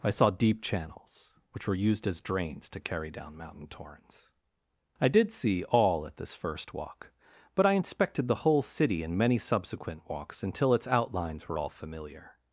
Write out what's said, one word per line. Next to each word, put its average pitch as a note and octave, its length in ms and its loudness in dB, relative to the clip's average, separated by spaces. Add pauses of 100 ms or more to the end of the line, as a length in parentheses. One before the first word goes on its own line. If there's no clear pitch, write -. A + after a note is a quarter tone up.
I G#2+ 60 2
saw G#2 220 6
deep A2 300 2
channels, - 760 -8 (120)
which - 160 -8
were G2 80 2
used G#2 320 2
as F2 140 -2
drains F2 480 -4
to - 100 -10
carry D#2 320 -6
down D2+ 260 -12
mountain D#2 300 -14
torrents. - 640 -18 (680)
I C3 80 4
did G#3 240 4
see F#2+ 340 0
all F2+ 420 4
at - 100 -14
this - 160 -8
first - 400 -6
walk, - 380 -12 (420)
but F#3+ 120 4
I G3 80 6
inspected F3+ 540 0
the A#2+ 80 4
whole D3+ 260 4
city A2 420 0
in E2 140 -2
many A#2+ 200 4
subsequent - 720 -4
walks D2 320 -8
until B2 320 2
its A#2 140 0
outlines F#2 600 -2
were D#2 120 -4
all D2 120 -2
familiar. D#2 680 -12 (140)